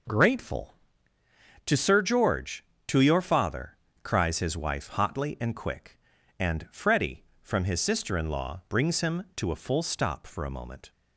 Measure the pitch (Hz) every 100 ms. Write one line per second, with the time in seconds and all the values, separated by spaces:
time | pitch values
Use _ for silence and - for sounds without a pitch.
0 | - 107 185 262 - 62 - _ _ _
1 | _ _ _ _ - - - 143 - 202
2 | 190 247 208 71 - - _ _ - 143
3 | 139 175 175 156 92 67 - _ _ _
4 | - 101 85 82 87 80 76 71 - -
5 | 101 135 147 - 117 110 - 65 - _
6 | _ _ _ _ 90 80 - - 208 226
7 | 76 - _ _ - - 101 87 - 226
8 | - 90 80 71 65 92 _ 107 156 165
9 | 165 170 - - 92 78 - 139 160 -
10 | 110 65 - - 71 65 62 65 - _
11 | _